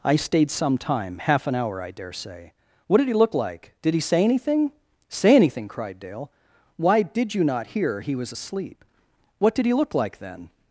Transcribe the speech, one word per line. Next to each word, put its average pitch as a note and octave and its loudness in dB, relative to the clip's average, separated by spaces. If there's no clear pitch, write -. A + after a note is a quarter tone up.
I C#3 4
stayed D3+ 2
some C3+ 0
time; G2 -4
half D3 0
an C3 -2
hour, G#2+ -4
I F2+ -10
dare F#2 -14
say." F2 -16
"What F#3 4
did C#4 2
he B3 -2
look A3 2
like? G2+ -6
Did D#3+ 2
he E3 0
say E3+ 2
anything?" C#4+ 2
"Say - 4
anything!" C3+ 4
cried G2+ -10
Dale: G2 -12
"why, F#3+ 4
did G#3+ -2
you G3+ 0
not B2 -2
hear C3+ -2
he C3+ -6
was B2 -6
asleep?" - -10
"What A3 2
did A#3+ 2
he B3 2
look C#4+ 0
like, A2+ -2
then?" F2 -16